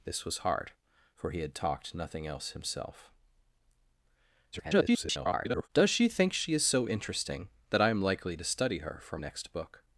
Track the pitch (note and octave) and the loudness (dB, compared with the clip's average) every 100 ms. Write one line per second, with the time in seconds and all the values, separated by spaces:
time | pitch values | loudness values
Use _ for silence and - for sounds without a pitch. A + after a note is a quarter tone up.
0 | - - F2 - - - - - _ _ | -6 -6 -4 -2 0 0 -4 -16 _ _
1 | _ _ F2 F2 D2+ - E2 C#2+ - E2+ | _ _ -4 -2 -4 -2 -2 -2 -6 -8
2 | D#2+ D#2+ D#2 D2+ - - - - - - | -6 -6 -6 -6 -8 -8 -6 -6 -8 -12
3 | - _ _ _ _ _ _ _ _ _ | -20 _ _ _ _ _ _ _ _ _
4 | _ _ _ _ _ - - G3+ - A#3+ | _ _ _ _ _ -10 4 4 6 2
5 | - - C3 - - A2 - - F#3+ - | 2 -2 0 0 0 -2 2 4 4 4
6 | A#3 - F#3 - - D#3 - C3 A#2 G#2+ | 2 4 2 2 0 2 4 2 2 -2
7 | - - - C#2+ G2+ _ _ G#2 G#2+ G#2+ | -2 -6 -4 -6 -8 _ _ 4 4 4
8 | F#2+ F#2+ F#2 E2 F2 - B2+ E2+ D#2+ - | 2 2 -2 -4 -4 -2 0 0 -4 -8
9 | - E2+ D2 - - - E2 - _ | -10 -8 -8 -10 -8 -8 -8 -14 _